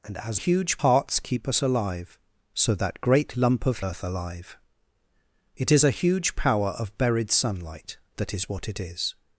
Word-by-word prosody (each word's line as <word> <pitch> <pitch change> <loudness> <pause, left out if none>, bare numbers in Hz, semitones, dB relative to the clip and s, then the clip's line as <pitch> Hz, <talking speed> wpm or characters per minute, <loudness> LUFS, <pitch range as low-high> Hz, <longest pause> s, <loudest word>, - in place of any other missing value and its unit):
And 100 -2 -11
as 110 +1 -3
huge 180 - +1
hearts 135 -1 +3
keep 125 0 -5
us 130 - +2
alive, 100 -10 -2 0.3
so - - +3
that - - -5
great 130 +2 +2
lump 125 -1 +2
of 125 -3 0
earth 95 0 -6
alive: 90 -1 -8 1.0
it 130 +4 +1
is 150 -1 +8
a 145 - +6
huge 180 +3 +1
power 105 -8 +1
of 110 -2 -8
buried 115 -4 +1
sunlight 85 - 0 0.2
that - - -5
is 100 0 -3
what 100 +1 -7
it 105 - -7
is. 85 -2 -4
115 Hz, 175 wpm, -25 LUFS, 95-130 Hz, 1.0 s, is